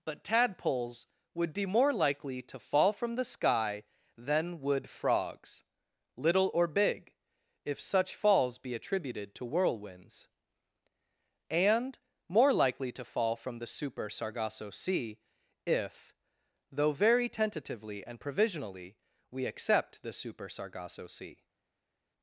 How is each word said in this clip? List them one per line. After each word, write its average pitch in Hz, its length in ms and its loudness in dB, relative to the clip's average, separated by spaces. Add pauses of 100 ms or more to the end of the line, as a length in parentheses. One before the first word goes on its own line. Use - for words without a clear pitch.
But 147 200 -8
tadpoles 160 840 0 (260)
would 165 200 0
be 196 120 -2
more 240 260 4
likely 143 500 0
to - 160 -12
fall 160 340 4
from 233 240 -4
the 247 80 0
sky 110 600 0 (320)
than 156 440 -2
would 135 280 0
frogs, - 760 -2 (520)
little 170 380 2
or 170 120 4
big, 151 480 0 (500)
if 143 160 -4
such - 340 2
falls 139 440 2
be 123 160 -6
attributed 113 600 -4
to 123 120 -6
whirlwinds; 107 840 -2 (1200)
and 220 480 2 (300)
more 247 240 6
likely 131 400 2
to 123 120 -10
fall 117 320 0
from 120 220 -8
the 117 80 -6
Super 120 440 -4
Sargasso 110 600 -4
Sea 123 500 -2 (460)
if, 117 480 -2 (580)
though 147 200 2
very 233 360 2
tentatively 113 800 -4
and 117 140 -12
provisionally, 135 760 -2 (340)
we 127 160 -4
accept - 560 0
the 113 100 -6
Super 104 360 -6
Sargasso 92 580 -8
Sea. 87 360 -10 (800)